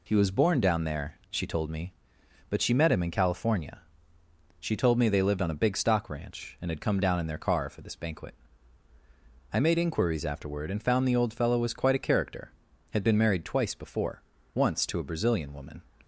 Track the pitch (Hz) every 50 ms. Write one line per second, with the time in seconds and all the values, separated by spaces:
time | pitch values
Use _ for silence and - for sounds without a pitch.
0 | _ - 107 104 101 95 95 117 147 175 175 139 98 92 85 82 80 80 78 76
1 | 73 73 - _ - _ - - 92 - - 82 80 76 80 80 85 92 _ _
2 | _ _ _ _ _ _ _ - - - - 107 - - 120 131 156 165 127 92
3 | 87 87 - 104 92 92 87 - - 117 110 92 76 - - - - - - -
4 | _ _ - - _ _ _ _ _ _ _ _ - - 110 - - 123 120 120
5 | 120 110 98 98 95 98 101 90 95 82 78 76 113 107 95 - - 113 110 104
6 | - - 76 73 82 80 - - - - - _ - 87 80 76 - 110 101 95
7 | 92 92 90 87 82 80 78 76 - - 90 78 71 76 - - 85 85 - _
8 | 82 82 76 - - - - _ - - - - _ - - _ _ _ - -
9 | _ - - _ _ - - - _ - - 110 139 165 170 165 175 170 - -
10 | 95 85 80 76 69 76 73 - - 76 73 73 76 82 98 107 - 123 123 127
11 | 131 127 123 123 120 117 - - 120 120 123 120 120 120 - - - 135 135 135
12 | - - 139 98 73 - - - - - - _ _ _ - _ _ _ - 107
13 | 95 117 107 107 110 110 101 87 82 - - 135 123 - - _ - - - -
14 | 92 - - - _ _ _ _ _ _ _ 120 139 117 80 - - - - 87
15 | 76 73 82 80 98 120 117 90 76 69 71 69 69 69 - - - - _ _
16 | -